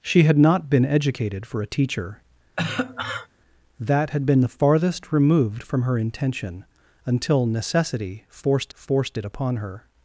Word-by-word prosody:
She 175 - +5
had 155 -1 +5
not 160 +1 +5
been 140 -4 +5
educated 130 -8 -1
for 120 -2 -6
a 105 - -6
teacher; 125 -9 -3 1.6
that 145 +6 +1
had 145 -3 -3
been 140 -2 +5
the 125 - +3
farthest 160 - +1
removed 140 -7 +3
from 130 +1 -3
her 125 -1 0
intention 110 -4 -4 0.4
until 125 +1 +1
necessity 115 - -2
forced 140 -1 -2
forced 135 -5 -2
it 110 - -5
upon 125 +4 -4
her. 105 -1 -10
130 Hz, 145 wpm, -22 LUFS, 115-150 Hz, 1.6 s, She